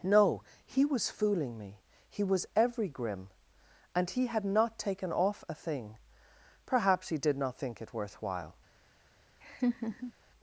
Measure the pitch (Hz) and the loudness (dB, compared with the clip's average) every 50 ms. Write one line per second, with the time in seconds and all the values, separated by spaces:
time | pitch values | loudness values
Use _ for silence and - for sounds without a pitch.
0 | - 185 202 208 208 175 117 98 - - - - _ - - 254 277 294 294 220 | 2 6 6 8 8 6 2 -2 -6 -16 -20 -20 _ -4 0 0 2 2 2 -2
1 | - - - - 214 208 202 175 147 123 117 110 104 98 101 - _ _ _ _ | -2 -4 -2 0 0 2 2 0 -2 -4 -6 -8 -10 -12 -14 -16 _ _ _ _
2 | _ _ - - 202 185 190 180 - - _ 208 233 247 240 - 214 170 139 - | _ _ -4 -2 0 0 0 0 -2 0 _ 2 2 2 2 -2 -4 -4 -4 -4
3 | 120 110 101 92 92 98 - _ _ _ _ _ _ - - - - _ _ 180 | -2 -2 -2 -4 -8 -14 -18 _ _ _ _ _ _ -20 -20 -20 -20 _ _ -2
4 | 185 175 - 247 254 233 220 220 190 196 196 214 226 233 - - - 208 190 - | -2 0 0 -2 -2 0 0 -2 -2 2 2 2 2 2 -2 -6 -4 -4 -4 -4
5 | 190 175 - - 180 202 202 - - - 160 - - 170 151 131 110 104 110 - | -4 -2 0 0 0 0 -2 -6 -10 -10 -10 -8 -4 -6 -4 -4 -6 -10 -14 -18
6 | - - - _ - - - - - - - _ _ - 262 240 196 196 185 180 | -20 -20 -20 _ -20 -20 -20 -20 -20 -20 -20 _ _ -2 0 2 4 4 4 2
7 | - - 170 143 - 156 139 135 139 131 120 - 147 127 113 - 113 - - 113 | 2 -4 -4 0 2 0 2 2 0 -2 -2 -4 -6 -6 -6 -8 -12 -6 -4 -4
8 | 104 101 - - - 101 92 90 82 80 - - - _ _ _ _ _ _ _ | -4 -4 -6 -6 -4 -4 -2 -4 -6 -8 -14 -20 -20 _ _ _ _ _ _ _
9 | _ _ _ _ _ _ _ _ - - - - 254 247 - - 220 226 196 - | _ _ _ _ _ _ _ _ -20 -20 -6 0 0 0 0 -2 -6 -8 -6 -8
10 | 247 247 - _ _ _ _ _ | -12 -14 -14 _ _ _ _ _